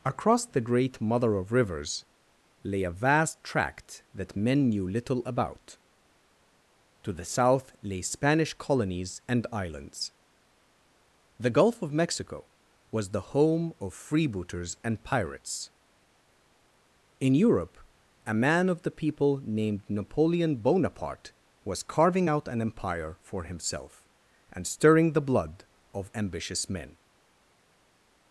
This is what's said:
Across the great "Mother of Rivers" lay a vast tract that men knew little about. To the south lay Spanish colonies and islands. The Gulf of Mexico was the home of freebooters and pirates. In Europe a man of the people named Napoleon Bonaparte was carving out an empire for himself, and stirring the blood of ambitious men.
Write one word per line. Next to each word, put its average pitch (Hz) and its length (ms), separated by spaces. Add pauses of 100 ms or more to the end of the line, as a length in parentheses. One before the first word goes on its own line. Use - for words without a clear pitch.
Across 220 440
the - 140
great 123 380
"Mother 113 360
of 95 160
Rivers" 92 540 (580)
lay 98 180
a 87 160
vast 143 460
tract - 600 (120)
that 95 200
men 127 340
knew 101 200
little 120 380
about. 120 500 (1300)
To 104 100
the 80 120
south 131 480 (100)
lay 95 180
Spanish 151 540
colonies 92 720
and 123 260
islands. 82 580 (1300)
The 120 120
Gulf 185 320
of 147 100
Mexico - 540 (420)
was 107 220
the 101 180
home 160 500
of 98 140
freebooters 98 920
and 113 200
pirates. - 680 (1500)
In 131 160
Europe 139 420 (480)
a 113 80
man 156 360
of 175 120
the 156 100
people 143 520
named 107 440
Napoleon 156 680
Bonaparte 107 720 (320)
was 95 200
carving 180 440
out 151 220
an 117 140
empire 87 600
for 90 240
himself, 80 640 (440)
and 90 120
stirring 160 480
the 143 160
blood 87 360 (280)
of 98 200
ambitious 92 560
men. 78 280 (1300)